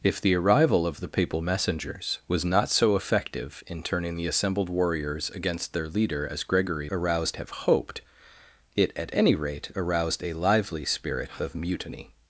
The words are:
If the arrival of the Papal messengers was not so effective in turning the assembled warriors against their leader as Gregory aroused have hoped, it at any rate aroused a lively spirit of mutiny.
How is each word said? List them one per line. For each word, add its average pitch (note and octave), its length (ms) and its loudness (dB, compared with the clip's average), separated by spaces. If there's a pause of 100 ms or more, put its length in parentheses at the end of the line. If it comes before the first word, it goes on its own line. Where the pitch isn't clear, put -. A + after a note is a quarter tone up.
If G2 160 2
the F#2+ 140 4
arrival G2 540 4
of D#2+ 120 -4
the F2+ 80 -6
Papal E2+ 340 0
messengers - 760 -2 (100)
was F2 160 0
not F#2 240 4
so G#2 260 4
effective - 720 -2
in E2 160 -8
turning E2+ 320 -2
the E2+ 120 -2
assembled F#2+ 420 0
warriors D#2+ 640 0
against F2 420 -4
their D#2+ 160 -2
leader D#2+ 360 0
as C#2+ 180 -8
Gregory F2 460 0
aroused E2+ 480 0
have - 140 -8
hoped, - 520 0 (720)
it G2 180 2
at E2 200 -6
any E3 200 4
rate D2 400 -4
aroused E2+ 480 0
a E2+ 120 -4
lively F2 500 2
spirit C2+ 540 -4
of - 160 -4
mutiny. D#2+ 560 -6 (180)